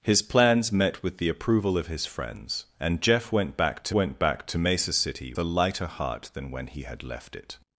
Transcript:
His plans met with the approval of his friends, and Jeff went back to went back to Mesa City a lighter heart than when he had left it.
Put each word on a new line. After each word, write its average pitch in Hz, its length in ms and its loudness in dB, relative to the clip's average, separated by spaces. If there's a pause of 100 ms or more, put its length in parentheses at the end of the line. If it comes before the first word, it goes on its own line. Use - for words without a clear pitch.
His 107 200 4
plans 117 480 4
met 98 320 2
with 90 160 -4
the 85 100 0
approval 98 480 2
of 80 80 -2
his 80 220 -6
friends, - 580 -8 (140)
and 85 220 0
Jeff 117 300 2
went 98 240 0
back 80 280 0
to - 120 -4
went 92 240 2
back 76 300 0
to - 120 -4
Mesa 87 360 0
City 67 440 -4
a 87 60 -2
lighter 90 420 0
heart 65 480 -6
than 69 160 -8
when 64 160 -8
he 71 160 -10
had 64 220 -12
left 60 320 -12
it. - 240 -16 (180)